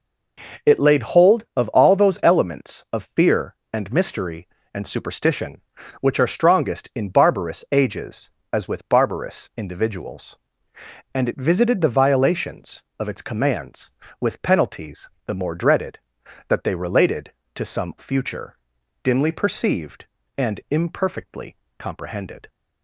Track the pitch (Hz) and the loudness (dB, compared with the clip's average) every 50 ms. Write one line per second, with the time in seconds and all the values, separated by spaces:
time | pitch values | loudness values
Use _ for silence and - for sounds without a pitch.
0 | _ _ _ _ _ _ _ - - - - - _ 151 147 - 139 147 151 139 | _ _ _ _ _ _ _ -20 -20 -20 -20 0 _ 4 4 6 6 4 4 4
1 | 113 - - 175 180 190 226 226 - _ _ 127 120 107 - 127 135 160 196 180 | 0 4 6 6 8 8 6 4 0 _ _ -2 -2 2 4 6 6 6 6 6
2 | 208 196 180 - - 165 185 165 110 87 78 - - - - - _ _ - 113 | 4 2 2 4 4 4 4 4 2 0 -4 -10 -12 -16 -16 -16 _ _ -6 -6
3 | - _ _ - 175 175 117 85 69 - _ _ _ _ - 110 101 95 113 160 | -6 _ _ 2 4 4 4 2 0 -6 _ _ _ _ -6 -6 -4 -2 0 -2
4 | 190 - - 113 95 87 82 82 90 _ _ _ _ _ _ 104 101 - - 117 | -2 -2 -4 -6 -6 -6 -6 -10 -14 _ _ _ _ _ _ -8 -8 -4 -6 -6
5 | - - - - - 160 156 - 95 71 71 - _ _ _ - - - - - | -6 -6 -8 0 0 0 0 0 -8 -10 -10 -16 _ _ _ -20 -20 -20 -14 -2
6 | - 135 131 - 127 113 - - - 165 185 180 127 98 85 - - - _ 113 | -2 0 2 2 0 0 0 2 4 4 4 4 0 -2 -4 -6 -10 -10 _ -8
7 | 104 95 - 143 151 175 135 104 87 82 80 - - _ - 143 139 117 - 87 | -8 2 4 4 4 4 2 0 -6 -6 -6 -8 -6 _ 2 2 2 2 -2 -6
8 | 65 52 - - - _ _ _ _ _ - 110 98 - 98 - - _ 120 123 | -10 -10 -12 -18 -20 _ _ _ _ _ -4 -4 -2 -4 -6 -8 -2 _ 2 2
9 | 135 113 95 80 62 50 - - - _ _ - 104 85 90 90 110 113 101 90 | 4 2 -2 -8 -8 -8 -10 -14 -18 _ _ -10 -8 -8 -2 -2 -2 -2 -2 -6
10 | 64 62 69 73 - - - _ _ _ _ _ _ _ _ - - - - - | -10 -10 -12 -14 -16 -20 -20 _ _ _ _ _ _ _ _ -20 -20 -20 -20 -20
11 | _ _ _ 131 127 117 - - 127 147 175 185 240 202 247 190 160 131 113 135 | _ _ _ -2 -2 -2 -4 -2 0 0 2 2 2 2 2 0 0 2 4 4
12 | 131 143 139 131 131 147 175 - - 87 - - - - - - _ _ _ _ | 4 4 4 2 2 2 0 -2 -6 -8 -10 -14 -16 -18 -20 -20 _ _ _ _
13 | 110 101 98 - - - 110 104 131 143 117 80 69 60 - - - - _ _ | -6 -6 -6 -10 -10 -8 -4 -2 0 -2 -2 -4 -6 -12 -14 -16 -18 -18 _ _
14 | - - - _ 120 117 - _ - - 185 185 135 - - - 80 76 73 - | -20 -20 -10 _ -4 -4 -4 _ 0 2 2 2 2 -2 -4 -12 -12 -12 -14 -16
15 | - - _ _ _ - 101 92 92 87 85 87 110 135 156 123 82 - - _ | -20 -20 _ _ _ -8 -6 -4 -4 -6 -6 -2 2 2 2 2 0 -8 -14 _
16 | _ _ _ _ _ - - - _ _ 113 95 _ 110 95 85 90 87 98 135 | _ _ _ _ _ -20 -20 -20 _ _ -2 0 _ -2 -2 -2 -4 0 2 2
17 | 180 - - 76 76 - _ _ _ _ _ - 110 - - 113 90 87 - - | 2 2 0 -4 -8 -12 _ _ _ _ _ -8 -6 -4 -4 -4 -6 -6 -8 -14
18 | - - 135 135 131 - - 65 52 - _ _ _ _ _ _ _ _ _ _ | -8 -4 -4 -4 -4 -4 -8 -10 -12 -14 _ _ _ _ _ _ _ _ _ _
19 | _ 131 123 131 143 160 160 - - 190 - - - 214 139 90 78 73 - _ | _ 0 2 2 0 0 -2 -2 -4 -4 -2 -2 0 0 0 -2 -4 -10 -14 _
20 | - _ _ _ _ _ _ - 131 113 104 - - _ 147 156 170 170 - - | -20 _ _ _ _ _ _ -4 -2 -2 -4 -6 -6 _ -2 -2 -2 -2 -2 -4
21 | 190 185 - - - _ - - - - - _ _ _ _ _ - 95 85 - | -4 -4 -4 -8 -14 _ -12 -12 -12 -12 -16 _ _ _ _ _ -10 -10 -8 -8
22 | - - 107 104 98 - - - - - _ _ _ _ _ _ | -10 -8 -8 -8 -8 -8 -12 -18 -18 -20 _ _ _ _ _ _